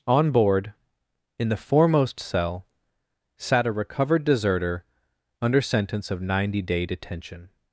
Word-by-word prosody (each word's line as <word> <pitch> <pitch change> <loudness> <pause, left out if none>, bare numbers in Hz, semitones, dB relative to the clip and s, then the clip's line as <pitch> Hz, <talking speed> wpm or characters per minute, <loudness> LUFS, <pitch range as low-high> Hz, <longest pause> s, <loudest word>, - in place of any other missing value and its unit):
On 145 +5 +4
board, 105 -4 +2 0.6
in 115 -1 -2
the 110 - 0
foremost 145 - +3
cell, 90 +1 -4 0.7
sat 120 -2 +1
a - - +1
recovered 135 +9 -1
deserter 95 - 0 0.6
under 125 +4 +3
sentence 105 -4 -2
of 95 -2 -5
ninety 100 +2 -1
day' 90 -1 -2
detention. 90 0 -10
105 Hz, 125 wpm, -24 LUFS, 90-130 Hz, 0.7 s, On